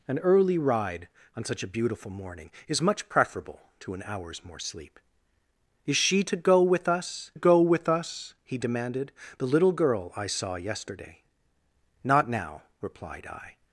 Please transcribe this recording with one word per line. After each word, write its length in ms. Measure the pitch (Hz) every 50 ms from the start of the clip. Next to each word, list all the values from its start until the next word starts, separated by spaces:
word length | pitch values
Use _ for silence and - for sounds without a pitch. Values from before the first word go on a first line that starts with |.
| _
An 120 | - 131 156
early 380 | 180 185 185 196 190 185 180
ride 500 | 170 147 135 120 113 104 95 87 85 90 _ _ _ _ _ _
on 80 | 117 110
such 200 | - 120 - -
a 40 |
beautiful 440 | 95 90 113 113 117 110 - - 104
morning 400 | 95 98 95 92 87 85 78 80 _ - -
is 140 | - 156 -
much 280 | 156 190 208 - - _
preferable 520 | - 147 127 - - 98 - - 71 - _ _ _ _
to 120 | - - 92
an 100 | 92 98
hour's 380 | 98 104 98 87 82 82 - -
more 160 | 92 80 80
sleep." 400 | - - - 87 76 - _ - _ _ _ _ _ _ _ _ _ _ _ _ _ _ _ _ _
"Is 120 | - 143
she 260 | - - - 185 196 190
to 120 | - 214
go 260 | 175 - 190 185 185
with 260 | 180 180 180 170 -
us 440 | 180 170 180 - - - - - -
go 280 | _ 151 - 175 175 170
with 280 | 170 170 170 160 165
us," 460 | - 160 170 165 - - - - - _ _ _
he 140 | _ 135 123
demanded, 540 | 117 120 120 120 120 123 123 131 139 139 _ - - - - -
"the 80 | 135
little 260 | 127 139 160 180 190
girl 400 | 175 156 170 139 117 101 87 87 -
I 100 | 107 101
saw 300 | 95 - - 110 98 90
yesterday?" 680 | 90 87 104 107 - - - 101 87 - 80 82 _ _ _ _ _ _ _ _ _ _ _ _ _ _ _ _ _
"Not 260 | - 123 139 143 110 113
now," 340 | 120 107 87 76 76 - _ _ _ _
replied 460 | - 92 _ - - 80 73 71 -
I. 300 | - - - - - _ _ _ _